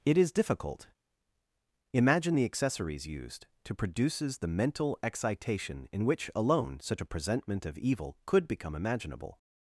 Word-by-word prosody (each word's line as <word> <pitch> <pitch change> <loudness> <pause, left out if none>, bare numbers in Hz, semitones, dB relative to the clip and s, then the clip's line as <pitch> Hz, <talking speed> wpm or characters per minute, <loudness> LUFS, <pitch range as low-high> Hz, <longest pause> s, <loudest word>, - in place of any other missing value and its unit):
It 150 +4 +5
is 180 -4 +7
difficult 220 +5 -1 1.1
imagine 145 +7 +6
the 130 -5 +5
accessories 90 - -2
used 65 -6 -11 0.2
to - - -6
produces 130 - -1
the 85 - -4
mental 140 - 0
excitation 105 - -3
in 105 +3 -1
which 150 +4 +1
alone 65 0 +2
such - - -3
a - - -5
presentment 100 -3 -3
of 75 -1 -8
evil 130 +2 -1
could 195 -3 +5
become 80 - -6
imaginable. 90 - -5
115 Hz, 145 wpm, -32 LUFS, -, 1.1 s, is